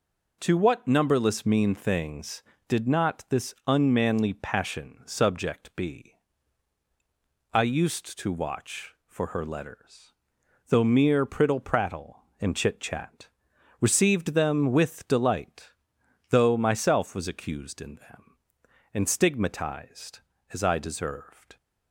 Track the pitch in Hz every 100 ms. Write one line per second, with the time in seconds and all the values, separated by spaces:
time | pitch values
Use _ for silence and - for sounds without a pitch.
0 | _ _ _ _ - 170 214 240 - 139
1 | 147 135 110 104 110 110 104 95 - 90
2 | 78 73 - - _ _ _ 117 117 156
3 | 160 - - 131 - - - 139 139 120
4 | 117 110 107 98 - 101 92 - - -
5 | - - 107 87 85 76 - - 87 65
6 | - _ _ _ _ _ _ _ _ _
7 | _ _ _ _ _ 113 120 139 170 -
8 | - - 104 82 78 69 - - - _
9 | _ - 90 87 78 76 73 71 _ -
10 | - _ _ _ _ _ _ 120 113 123
11 | 143 143 135 - 147 135 - 123 98 80
12 | 71 - _ _ 98 82 107 - - 78
13 | - _ - _ _ _ _ _ 120 -
14 | 196 196 165 156 156 151 143 131 156 -
15 | - 127 127 92 - - - _ _ _
16 | _ _ _ 123 120 117 113 110 - 135
17 | - 98 87 - - 73 71 - 73 73
18 | - - _ _ _ _ _ _ _ 107
19 | 98 - 180 135 95 - 78 71 - -
20 | - - _ _ _ 87 92 85 80 78
21 | 78 69 - - _ - _ _ _